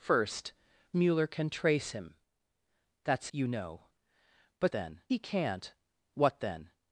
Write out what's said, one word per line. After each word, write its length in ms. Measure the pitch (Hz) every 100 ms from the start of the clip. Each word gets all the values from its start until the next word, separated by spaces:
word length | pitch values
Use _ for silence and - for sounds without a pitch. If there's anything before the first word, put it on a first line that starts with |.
"First, 520 | - 139 104 - - _ _ _ _
Mueller 320 | 175 175 160 156
can 240 | - 156
trace 400 | - 165 151 -
him. 260 | 110 82 - _ _ _ _ _ _ _ _
That's 240 | - 131 -
you 160 | 143 127
know." 340 | 120 87 80 _ _ _ _ _ _ _ _
"But 140 | 180
then 320 | 110 82 78 _
he 100 | 247
can't 560 | - 196 143 95 - _ _ _ _
what 260 | - 143 -
then?" 320 | 110 82 78 _ _